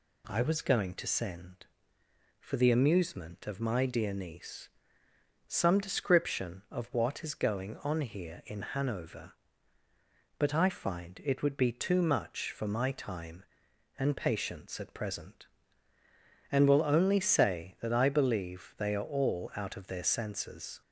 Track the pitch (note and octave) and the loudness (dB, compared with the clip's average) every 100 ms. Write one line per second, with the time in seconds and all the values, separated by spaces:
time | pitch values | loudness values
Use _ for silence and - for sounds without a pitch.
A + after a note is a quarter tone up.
0 | _ _ - G#2 C3 D#3+ - A#2+ F#2+ F#2 | _ _ -6 -2 0 -2 2 2 2 -6
1 | - - A2 E2+ F2 F#2 - _ _ _ | -6 -4 -4 -6 -12 -18 -20 _ _ _
2 | _ _ _ _ - A#2 B2 A#2+ C#3 F3 | _ _ _ _ -6 4 6 8 6 6
3 | F3+ G2 E2 F2 - G2 A2+ A#2+ C3 A#2+ | 2 -4 -10 -8 -8 -4 0 2 0 0
4 | G#2+ G2 F2+ E2 - - - _ _ _ | 0 -2 -6 -10 -14 -14 -16 _ _ _
5 | _ _ _ _ _ - F3 G3 - - | _ _ _ _ _ 2 4 4 0 -8
6 | - F3 - - F2+ F#2+ _ C#3 A#2 A#2+ | 4 4 4 -6 -6 -8 _ -8 -4 0
7 | A#2+ - D3+ - A#2+ G2+ F#2+ A#2+ C#3+ D#3+ | 0 -2 -10 -2 0 0 -6 -6 -4 -2
8 | B2+ G2+ E2 E2+ - G#2 - C#3 C3+ G2 | -4 -6 -8 -10 -10 -8 -6 -2 -2 -4
9 | E2 F2 E2 _ _ _ _ _ _ _ | -8 -12 -16 _ _ _ _ _ _ _
10 | _ _ _ _ C#3+ D3+ F#3 - - F2 | _ _ _ _ 0 4 2 0 -4 -4
11 | F2 F#2 D3 C3 D3 C#3 B2 A#2+ - F3+ | -8 -6 -4 0 -2 2 0 0 0 2
12 | E3+ B2+ - - - - G#2 G#2+ C3 C3+ | 2 0 -2 -10 -10 -6 -4 0 -2 -4
13 | - F2+ E2 F2 - _ _ _ _ - | -8 -8 -8 -12 -18 _ _ _ _ -2
14 | C3+ C#3 D3 A2+ - E2 - - G2+ - | -2 0 0 0 -4 -8 -10 -10 -10 -6
15 | G#2 - D#2+ - - _ _ _ _ _ | -6 -6 -12 -18 -20 _ _ _ _ _
16 | _ _ _ _ _ C#3+ C#3 C#3+ D#3 D3+ | _ _ _ _ _ 4 6 6 6 4
17 | F#3+ G3+ - - A2+ F2 F2+ - A#2 A#2+ | 4 2 2 4 4 2 -6 -8 -2 2
18 | C3+ C#3+ C3+ A2 F2+ F2+ - - G#2 G#2 | 4 4 2 2 -2 -10 -14 -4 0 0
19 | A#2 C#3 C3 F2+ F#2 - G2+ - F#2+ F#2 | -2 0 0 0 -4 -6 -6 -8 -8 -4
20 | - - G#2+ G2 - E2+ - - _ | -2 -2 -4 -6 -8 -10 -12 -14 _